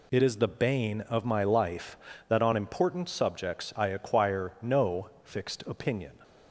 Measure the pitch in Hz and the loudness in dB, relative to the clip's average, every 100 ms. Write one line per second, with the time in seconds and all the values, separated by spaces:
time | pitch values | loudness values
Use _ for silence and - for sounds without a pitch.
0 | - 127 131 107 110 - 123 135 110 107 | 2 4 4 2 0 2 0 2 0 -4
1 | 101 113 117 107 101 113 92 87 - - | -2 -2 0 0 4 2 2 -4 -12 -16
2 | - - _ 113 113 110 101 - 180 180 | -20 -20 _ 2 4 2 -2 0 0 0
3 | - - 110 87 92 85 - - 104 98 | -8 -2 -2 -2 -6 -6 -10 -2 -2 -2
4 | - 117 101 95 92 - 117 135 107 90 | 2 4 4 0 -4 -8 0 2 2 -2
5 | 98 - - 101 - - - - - 107 | -8 -20 -10 -10 -8 -10 -10 -4 -4 -4
6 | 73 - - - - | -8 -18 -20 -20 -20